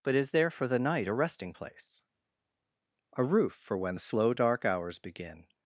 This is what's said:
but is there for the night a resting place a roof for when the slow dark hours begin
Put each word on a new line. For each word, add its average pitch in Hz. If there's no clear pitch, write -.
but 131
is 139
there 165
for 143
the 123
night 135
a 101
resting 117
place -
a 127
roof 180
for -
when 92
the 90
slow 113
dark 120
hours 87
begin 85